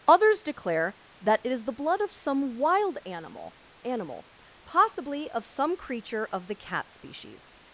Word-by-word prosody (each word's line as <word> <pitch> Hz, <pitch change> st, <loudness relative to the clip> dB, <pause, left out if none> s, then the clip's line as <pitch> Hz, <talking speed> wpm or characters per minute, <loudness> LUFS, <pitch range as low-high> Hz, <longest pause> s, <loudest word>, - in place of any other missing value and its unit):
Others 410 Hz, +6 st, +8 dB
declare 175 Hz, -, -1 dB, 0.3 s
that 215 Hz, 0 st, +4 dB
it 245 Hz, -, -2 dB
is 250 Hz, -4 st, -3 dB
the 270 Hz, -, -3 dB
blood 330 Hz, +8 st, 0 dB
of 410 Hz, -, -2 dB
some 275 Hz, -4 st, -1 dB
wild 360 Hz, +6 st, +3 dB
animal 170 Hz, -4 st, -12 dB, 0.3 s
animal, 245 Hz, -1 st, -6 dB, 0.4 s
possibly 305 Hz, -6 st, +2 dB
of 230 Hz, -1 st, -5 dB
some 295 Hz, +6 st, 0 dB
creature 225 Hz, -, -5 dB
of 190 Hz, -3 st, -7 dB
the 210 Hz, -, -5 dB
cat -, -, -5 dB
species. -, -, -13 dB
270 Hz, 155 wpm, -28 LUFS, 215-335 Hz, 0.4 s, Others